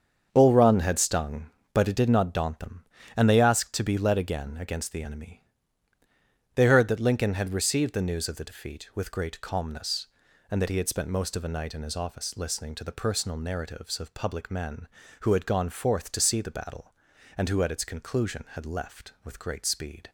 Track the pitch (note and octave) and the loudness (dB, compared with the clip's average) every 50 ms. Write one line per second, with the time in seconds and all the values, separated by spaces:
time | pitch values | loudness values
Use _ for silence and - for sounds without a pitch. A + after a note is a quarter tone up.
0 | _ _ _ _ _ _ _ C3 C3+ C3 A#2+ B2 A#2 A2+ A2 G2 D#2+ F#2 F2 - | _ _ _ _ _ _ _ 8 8 10 10 10 8 8 8 6 4 2 2 0
1 | - - - E2 D#2 D2 D2 D2 D#2 D2+ _ _ _ _ _ G#2+ G2+ G2+ G2 A#2+ | 0 0 0 -2 -2 -2 -8 -10 -12 -14 _ _ _ _ _ 2 2 2 2 2
2 | B2 A#2 A#2 G#2+ G2 F2 - F2 D#2+ D#2+ E2 _ - D#2+ F2 F2 _ _ _ - | 4 6 6 4 4 2 -2 -2 -4 -4 -4 _ -12 -14 -14 -16 _ _ _ -20
3 | - - - A#2 A2+ A2 G#2+ A2+ A#2 A#2+ A#2 - - - - - G#2+ G#2 G2+ G2+ | -20 -8 0 4 6 8 8 8 8 6 4 2 -2 -4 -4 -4 0 0 0 2
4 | G2+ G#2 G#2 G2 F2+ F2 E2+ D2 C#2 C#2+ C#2+ D#2+ F2+ - E2+ E2 - - - E2 | 2 2 2 2 0 -2 -4 -6 -6 -8 -10 -10 -8 -6 -6 -6 -6 -8 -8 -8
5 | D#2 D2 D2 D2+ D#2 E2+ E2 _ _ _ _ _ _ _ _ _ _ _ _ _ | -8 -8 -10 -12 -14 -16 -18 _ _ _ _ _ _ _ _ _ _ _ _ _
6 | _ _ _ _ _ _ _ _ _ _ _ - B2 A#2+ C3+ C3 A#2 G#2 A2 G#2+ | _ _ _ _ _ _ _ _ _ _ _ 4 6 8 8 6 6 4 0 0
7 | A2+ B2 B2 A#2 A#2 G#2+ F#2 F#2+ G2+ F#2 F#2+ F#2 - - - C#3 D3 C#3 - G#2 | 2 2 2 2 0 -2 0 -2 -4 -4 -2 -2 -2 0 0 0 -2 0 0 -2
8 | F#2 F2 E2+ E2 D#2+ - D#2 - D#2+ - - - - E2 D2+ D2+ - - _ G2+ | -2 0 -2 -4 -4 -6 -8 -10 -12 -14 -14 -14 -14 -12 -12 -12 -16 -10 _ -8
9 | F#2 - - F#2 E2+ D#2+ - - - - F#2+ F#2 E2 D#2+ D2+ D2 - - - - | -8 -6 -6 -6 -6 -6 -8 -12 -10 -6 -6 -4 -4 -6 -10 -8 -6 -6 -6 -6
10 | - _ _ _ _ _ _ _ _ _ G#2 G2 F#2 E2+ F#2+ F#2+ F2+ - - G2+ | -8 _ _ _ _ _ _ _ _ _ 0 0 0 0 0 -2 -2 -2 -2 -4
11 | D#2+ D#2 F#2 F#2+ F2+ - - F2+ E2+ E2 E2 D#2+ D#2+ D#2 - D#2 D2+ D2+ - F2 | -4 -2 -2 -2 -2 -2 -6 -6 -6 -4 -4 -4 -6 -6 -8 -8 -8 -6 -6 -6
12 | F2+ E2+ _ - - - - - F2 D#2+ - - D#2 D2+ D#2 - - - - - | -6 -6 _ -10 -10 -10 -8 -8 -6 -6 -6 -8 -8 -10 -10 -10 -10 -12 -10 -4
13 | - A2+ G2+ - - G2 E2 D#2 D#2+ F2 F#2 F2 D#2+ - - - - - - - | -2 -2 -2 -2 -4 -4 -6 -4 -4 -4 -4 -4 -6 -8 -12 -14 -10 -10 -8 -10
14 | E2 - _ - - G2 F2+ E2+ - - F#2+ F#2 F2 D#2 D2 D2+ F2 _ _ - | -10 -14 _ -6 -6 -4 -4 -6 -8 -6 -6 -6 -6 -6 -8 -12 -16 _ _ -20
15 | - - - _ - A2 G2+ F#2+ - - G#2+ F#2 F2+ E2+ - - - B2+ A2+ - | -20 -20 -20 _ 0 2 2 2 2 0 0 0 0 -2 -6 -2 -2 0 0 0
16 | - - - - - - - A2+ G#2+ - - - - - - - - _ _ _ | -4 -8 -4 -2 0 0 0 -2 -6 -6 -10 -10 -12 -10 -14 -14 -18 _ _ _
17 | _ _ _ _ - - - - G2 F2 G2 F#2+ F2+ D#2+ D#2+ - - - - D#2+ | _ _ _ _ -20 -14 -4 -4 -2 0 2 0 0 0 -2 -6 -6 -8 -10 -12
18 | - - - B2+ A#2 G2+ - D#2 D2+ - - E2 D#2 D#2 E2+ F#2 - - - - | -10 -4 -2 -2 0 -2 -4 -10 -12 -12 -12 -12 -10 -6 -8 -8 -8 -8 -16 -20
19 | - - _ _ _ E2+ - - - F2 C#2+ C2 - - - - D#2 D2 C#2 - | -20 -20 _ _ _ -16 -16 -10 -8 -8 -8 -4 -4 -4 -4 -4 -8 -14 -14 -16
20 | - - | -20 -20